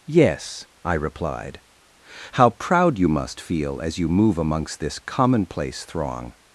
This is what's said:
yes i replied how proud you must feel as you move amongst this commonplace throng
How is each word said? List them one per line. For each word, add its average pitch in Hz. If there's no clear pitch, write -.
yes 147
i 87
replied 73
how 123
proud 175
you 90
must 71
feel 71
as 82
you 85
move 95
amongst 78
this 76
commonplace 104
throng 62